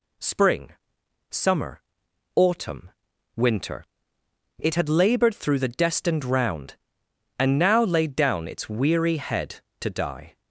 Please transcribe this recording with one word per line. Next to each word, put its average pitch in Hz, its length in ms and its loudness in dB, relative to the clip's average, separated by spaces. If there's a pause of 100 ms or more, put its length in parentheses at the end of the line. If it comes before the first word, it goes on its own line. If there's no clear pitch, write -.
(180)
Spring, 98 520 0 (580)
summer, 120 520 -2 (540)
autumn, 175 560 0 (440)
winter. 110 500 -2 (720)
It 160 160 -2
had 160 140 0
laboured 208 460 2
through 143 240 0
the 127 80 0
destined 160 560 -2
round, 113 520 -2 (640)
and 135 180 2
now 208 260 2
laid 160 320 0
down 104 320 0
its - 220 -10
weary 160 480 0
head 98 440 -6 (180)
to - 100 -4
die. 76 460 -6 (160)